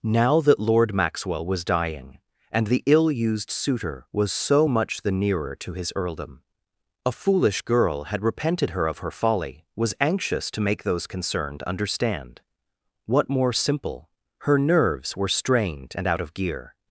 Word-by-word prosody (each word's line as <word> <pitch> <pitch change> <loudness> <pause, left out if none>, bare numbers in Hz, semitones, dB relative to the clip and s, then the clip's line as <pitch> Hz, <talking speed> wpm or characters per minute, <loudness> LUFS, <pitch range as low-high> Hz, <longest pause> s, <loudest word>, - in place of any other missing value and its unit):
now 115 +8 +4
that 145 -1 +6
Lord 115 0 +3
Maxwell 85 -3 -1
was 90 -1 -3
dying, 80 -7 -2 0.3
and 110 -1 +1
the 125 +3 +1
ill 155 +3 +6
used 110 -5 -2
suitor 85 - -3
was 105 -1 0
so 145 +2 +4
much 115 -7 0
the 100 - -1
nearer 95 -3 -1
to 90 - -9
his 90 -1 -4
earldom. 90 -4 -6 0.6
A 125 - +2
foolish 185 - +2
girl 120 -12 +1
had 105 +5 -5
repented 160 +10 0
her 80 - -1
of 80 - -4
her - - -6
folly 95 -8 -2
was 115 -2 -1
anxious 170 +7 0
to 110 - -5
make 105 0 0
those 85 -1 -2
concerned 75 -6 -4
understand 90 - -3 0.6
what - - +2
more 130 -2 +1
simple? 145 - -1 0.4
Her 145 -1 +4
nerves 145 - +2
were 100 0 -1
strained 90 - 0
and 90 - -3
out 85 +1 +1
of 80 -2 -8
gear. 90 -4 -5
105 Hz, 165 wpm, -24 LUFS, 85-125 Hz, 0.6 s, that